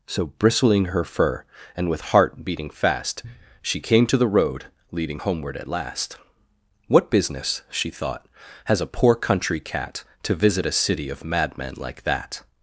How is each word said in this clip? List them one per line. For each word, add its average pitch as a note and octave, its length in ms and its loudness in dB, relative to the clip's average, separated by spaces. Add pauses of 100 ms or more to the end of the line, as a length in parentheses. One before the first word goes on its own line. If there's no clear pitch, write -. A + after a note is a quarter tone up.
So F2+ 200 -2
bristling G#2 580 4
her F2+ 180 -2
fur, - 400 -2 (320)
and F2+ 140 -2
with D#2+ 120 -2
heart - 420 2
beating D#2 260 -6
fast, - 540 -4 (380)
She - 180 -6
came A#2 280 4
to C3 100 2
the A#2+ 100 2
road E2 380 0 (260)
leading D#2 280 -4
homeward D2+ 400 -4
at - 100 -10
last. C#2+ 500 -8 (720)
"What B2+ 240 4
business," D#2 580 0
she - 220 -6
thought, - 340 -6 (400)
"has G#2 140 2
a E2 80 -2
poor A#2+ 300 4
country F2+ 420 -2
cat - 460 -8 (180)
To G2+ 120 0
visit F#2 300 2
a D2+ 60 -2
city D2 380 -2
of C#2 160 -10
madmen D#2 500 -4
like - 300 -12
that? - 380 -4 (200)